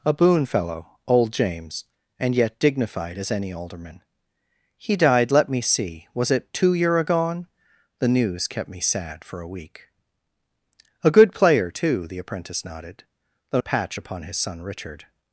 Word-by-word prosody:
A 150 - +2
boon 175 -2 +4
fellow, 85 -6 -5
old 120 -3 +4
James! 85 -7 -4 0.3
and 125 -1 -1
yet 115 -2 0
dignified 115 - -1
as 100 +2 -6
any 100 -3 -4
alderman. 85 0 -13 0.7
He 210 - -2
died 125 - +4
let 145 +1 +5
me 130 -2 -3
see 85 -8 -1
was 125 +2 -1
it 130 - -1
two 180 -1 +3
year 170 -1 +2
agone? 170 +1 -1 0.5
The 125 - 0
news 115 -8 0
kept - - -7
me 95 - -14
sad 80 -3 -2
for 90 - -12
a 85 - -12
week." 90 -4 -15 1.1
"A 160 - +6
good 220 +2 +9
player, 160 - +4
too," 120 - -2
the 90 - -12
apprentice 90 -1 -8
nodded, 80 +2 -14 0.5
"though - - +1
a - - +3
patch - - -4
upon - - -11
his - - -8
son 85 -3 -4
Richard. 100 0 -12
110 Hz, 170 wpm, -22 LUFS, -, 1.1 s, good